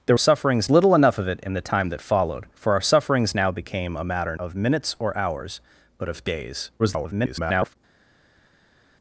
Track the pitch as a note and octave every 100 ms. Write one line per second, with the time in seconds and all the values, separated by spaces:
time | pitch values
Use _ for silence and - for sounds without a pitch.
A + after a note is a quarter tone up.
0 | - A#2+ - D3 C#3 A#2+ G2 D#3 G3 E3+
1 | C3+ A2 F#2 F2+ G2 F#2+ - G2+ F2+ D#2+
2 | - G2+ E2 C#2 - _ A2+ G2 - D#3
3 | - C3+ A2 G#2 F#2+ F2+ - G2 F2+ D#2
4 | F2 F2+ E2+ D#2+ F2+ F#2+ A2+ D3 - -
5 | A2 G2+ F#2+ D2 E2+ - _ _ _ _
6 | E2+ E2 - D#2+ B1 C#2 - _ A2 E2+
7 | D#2+ G2+ A#2 - E2 F#2 - _ _ _
8 | _ _ _ _ _ _ _ _ _ _